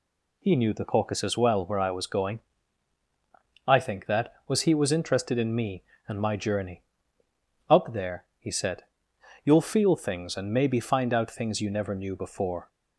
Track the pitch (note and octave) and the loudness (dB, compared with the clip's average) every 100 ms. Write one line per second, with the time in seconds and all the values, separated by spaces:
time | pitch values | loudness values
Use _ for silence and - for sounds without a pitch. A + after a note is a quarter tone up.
0 | _ _ _ _ G3+ D3 A2+ G#2 G2+ A2+ | _ _ _ _ 2 4 2 0 0 0
1 | G2+ G2+ G2+ A2+ A#2+ G#2 F2+ G2+ F#2+ F#2 | 0 -4 -2 2 2 2 -2 -2 -2 -4
2 | - G#2 F#2+ A2+ _ _ _ _ _ _ | -4 -2 -2 -6 _ _ _ _ _ _
3 | _ _ _ _ _ _ - C3+ - G2 | _ _ _ _ _ _ 4 4 4 -8
4 | - G#2+ A#2 _ - C3+ - D3+ C#3 D#3+ | -2 -2 -2 _ -4 -2 2 2 2 0
5 | - B2+ - A#2+ A2+ A#2 A2 F#2 _ _ | 0 0 0 -2 0 -2 -4 -6 _ _
6 | - G2+ G#2+ G#2+ A2 G2+ F#2 F2 _ _ | -10 -4 -2 -2 0 -2 -4 -12 _ _
7 | _ _ _ _ _ _ - D3+ - A2+ | _ _ _ _ _ _ 4 4 4 -6
8 | F#2 F2+ _ _ G2+ - G2 F2 _ _ | -6 -8 _ _ -8 -4 -4 -6 _ _
9 | _ _ - - - D#3 - A3 G3+ D#3+ | _ _ -20 -6 4 4 4 2 2 2
10 | - F2+ F2 - G2+ A#2+ C#3 B2 - C3+ | -2 -6 -6 -6 -2 0 2 0 0 0
11 | B2 A#2 A2+ - A2+ G2 G#2 G#2 G#2 G2 | 2 0 -2 -4 -4 -2 -2 -2 -4 -4
12 | G2 F#2 F#2+ - F#2+ F2 - _ _ | -6 -6 -10 -6 -4 -4 -10 _ _